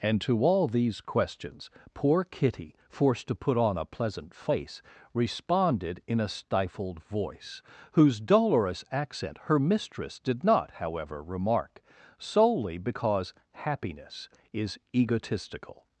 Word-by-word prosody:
And 105 Hz, 0 st, +2 dB
to 115 Hz, +2 st, +1 dB
all 180 Hz, +1 st, +5 dB
these 120 Hz, -2 st, 0 dB
questions -, -, -4 dB, 0.2 s
poor 155 Hz, +6 st, +3 dB
Kitty, 120 Hz, -, -2 dB
forced 135 Hz, -6 st, +1 dB
to -, -, -2 dB
put 140 Hz, -4 st, 0 dB
on 110 Hz, -6 st, +3 dB
a 80 Hz, -, -3 dB
pleasant 110 Hz, +6 st, -6 dB
face, -, -, -3 dB, 0.3 s
responded 120 Hz, -, 0 dB
in 115 Hz, 0 st, +1 dB
a 110 Hz, -, 0 dB
stifled 95 Hz, -2 st, -4 dB
voice 105 Hz, +2 st, -7 dB, 0.3 s
whose 145 Hz, -8 st, +7 dB
dolorous 155 Hz, -, +4 dB
accent 135 Hz, 0 st, -5 dB
her 155 Hz, -2 st, +4 dB
mistress 200 Hz, +10 st, -1 dB
did 130 Hz, -2 st, -3 dB
not 225 Hz, +2 st, +4 dB
however 80 Hz, -3 st, -7 dB
remark, 95 Hz, +8 st, -2 dB, 0.4 s
solely 210 Hz, -, +3 dB
because 100 Hz, -2 st, -2 dB, 0.2 s
happiness -, -, -7 dB, 0.2 s
is 105 Hz, -3 st, -5 dB
egotistical. 120 Hz, -3 st, -2 dB
115 Hz, 125 wpm, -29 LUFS, 95-140 Hz, 0.4 s, whose